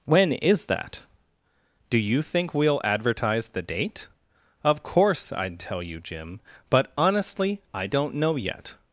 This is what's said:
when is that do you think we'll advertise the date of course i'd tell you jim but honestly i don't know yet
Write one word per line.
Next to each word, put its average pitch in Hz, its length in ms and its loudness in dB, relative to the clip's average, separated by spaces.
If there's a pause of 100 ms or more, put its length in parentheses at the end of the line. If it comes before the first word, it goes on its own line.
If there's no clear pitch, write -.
when 160 280 6
is 180 320 2
that - 380 -4 (840)
do 120 80 4
you 110 240 2
think 175 320 -4
we'll 147 300 2
advertise 110 680 0
the 92 120 -6
date 90 460 -6 (560)
of 147 200 2
course - 480 2
i'd 92 280 -6
tell 92 220 -6
you 82 180 -8
jim 82 400 -12 (300)
but 131 280 2
honestly 196 640 0 (120)
i 95 140 -4
don't 143 280 -2
know 156 200 0
yet - 400 -6 (180)